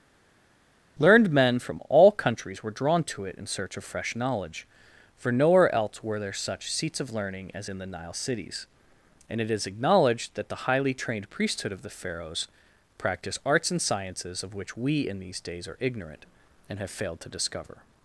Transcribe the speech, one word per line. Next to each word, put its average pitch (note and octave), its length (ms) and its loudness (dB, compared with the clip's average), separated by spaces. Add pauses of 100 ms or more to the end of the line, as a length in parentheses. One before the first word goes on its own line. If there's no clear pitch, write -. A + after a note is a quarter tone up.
(1000)
Learned G3+ 320 8
men B2+ 280 4
from - 200 -8 (100)
all F3+ 220 10
countries F#2+ 520 -4
were A2 80 -4
drawn D3+ 320 2
to - 200 -8
it F#2+ 140 -8
in G2+ 80 -12
search - 320 -8
of G2 60 -10
fresh - 320 -6
knowledge, A#2 500 -4 (520)
for B2 140 -2
nowhere D#3+ 420 6
else G#2+ 280 -2
were G#2+ 180 -4
there G2 140 -4
such - 380 -6
seats - 280 -4
of B2+ 140 -6
learning F#2+ 400 -6
as G2+ 160 -8
in F#2+ 100 -8
the F#2 80 -8
Nile E2+ 280 -10
cities, - 520 -6 (640)
and A2+ 100 -2
it A2+ 100 0
is G#2+ 160 0
acknowledged B2 720 2
that G#2 120 -4
the G2 80 -6
highly C3+ 380 0
trained G#2+ 360 -6
priesthood - 420 -4
of F#2+ 100 -10
the - 80 -12
Pharaohs E2+ 580 -8 (500)
practice F#2+ 460 -4
arts D3+ 260 2
and E3+ 120 -2
sciences F#2 600 -4
of G2+ 120 -10
which G2 240 -10
we C#3 300 0
in G2 120 -6
these F2+ 200 -10
days F2 280 -10
are - 120 -12
ignorant, G#2+ 460 -6 (440)
and G#2 100 -8
have F#2+ 100 -6
failed E2 300 -6
to - 100 -14
discover. - 480 -8 (260)